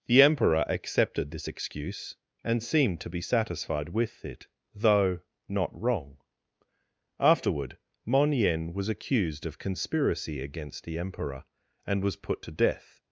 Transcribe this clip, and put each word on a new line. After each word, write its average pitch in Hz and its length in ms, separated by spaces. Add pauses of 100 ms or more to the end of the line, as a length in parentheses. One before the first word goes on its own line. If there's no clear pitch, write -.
The 123 160
emperor 110 460
accepted 87 640
this 80 180
excuse, - 680 (280)
and 117 200
seemed 120 380
to - 80
be 87 120
satisfied 82 680
with 110 340
it, 65 240 (260)
though, 101 460 (280)
not 98 260
wrong 82 440 (1000)
afterward, 95 580 (280)
Mon 143 260
yen 85 420
was 98 160
accused 95 560
of 78 140
conspiracy 92 840
against 73 440
the 80 120
emperor 80 460 (420)
and 101 160
was 98 140
put - 280
to 87 100
death. - 500 (100)